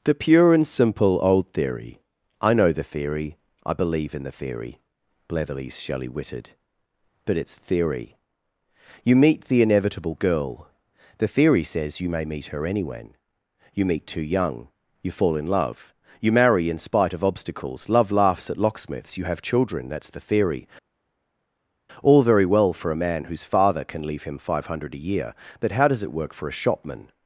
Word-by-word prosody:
"The 150 - +3
pure 165 +3 +7
and 160 -1 +6
simple 105 -8 +2
old 95 -1 +4
theory. 65 -9 -5 0.4
I - - +4
know - - +5
the - - -5
theory. 75 +1 -6 0.3
I - - 0
believe 80 -4 -3
in 70 - -8
the 70 - -9
theory. 65 -2 -10 0.5
Bletherley's 70 -5 -5
Shelley 65 -1 -6
witted. 60 - -9 0.7
But - - -1
it's - - -5
theory. 80 -9 -3 0.9
You 125 - +5
meet 150 +4 +6
the 125 -2 +4
inevitable 100 -6 +2
girl. 75 -7 -2 0.5
The 110 - +1
theory 145 - +4
says 80 0 -5
you 90 - -3
may 80 -2 -3
meet 75 -2 -7
her 75 0 -6
anywhen. 95 -2 -6 0.6
You 100 - 0
meet 85 -5 -2
too 80 - -5
young. 90 -1 -3 0.3
You - - -4
fall 80 - +1
in 75 - -6
love. 95 +2 -3 0.3
You 110 - +1
marry 115 -8 +5
in 80 - -6
spite - - +1
of - - -8
obstacles. 90 -8 -4
Love 115 -2 +3
laughs 100 -4 +2
at - - -5
locksmiths. 110 -2 -3
You 90 - -5
have 85 -3 -5
children. 120 - -1
That's - - -8
the - - -16
theory. 105 -12 0 1.3
All 140 0 +8
very 110 -6 +5
well 105 -1 +4
for 85 0 -6
a 80 +2 -3
man 85 -3 -2
whose 85 -2 -6
father 95 -6 +2
can 80 +2 -10
leave 75 -1 -7
him 70 -1 -9
five - - -4
hundred 75 -2 -8
a 70 +2 -12
year. 100 +3 -4 0.3
But - - -2
how 140 +3 +5
does 125 -7 -1
it 95 - -7
work 80 -3 -5
for - - -9
a - - -6
shopman? - - -3
90 Hz, 180 wpm, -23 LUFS, 75-105 Hz, 1.3 s, All